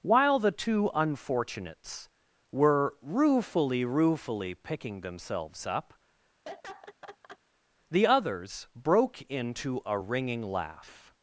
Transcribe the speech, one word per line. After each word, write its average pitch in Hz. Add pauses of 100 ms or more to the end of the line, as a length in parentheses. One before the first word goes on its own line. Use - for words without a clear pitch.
While 269
the 208
two 208
unfortunates 123 (420)
were 143
ruefully 170
ruefully 123
picking 107
themselves 87
up, 101 (2000)
the 190
others 139
broke 180
into 127
a 104
ringing 117
laugh. 87